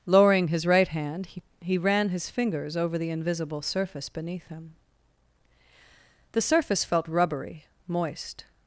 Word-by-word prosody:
Lowering 195 -1 +7
his 165 +1 -1
right 180 +1 +6
hand 160 +4 -6
he 180 0 -15 0.2
he 185 +1 0
ran 200 +3 +2
his 180 -2 -4
fingers 170 -9 -3
over 170 0 -1
the 165 0 -4
invisible 160 -2 -4
surface 155 -3 -3
beneath 170 +2 -9
him. 160 -1 -15 1.6
The 225 - +2
surface 310 - +3
felt 165 -1 0
rubbery, 160 -2 -1 0.2
moist. 175 -3 -5
170 Hz, 140 wpm, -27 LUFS, 160-185 Hz, 1.6 s, Lowering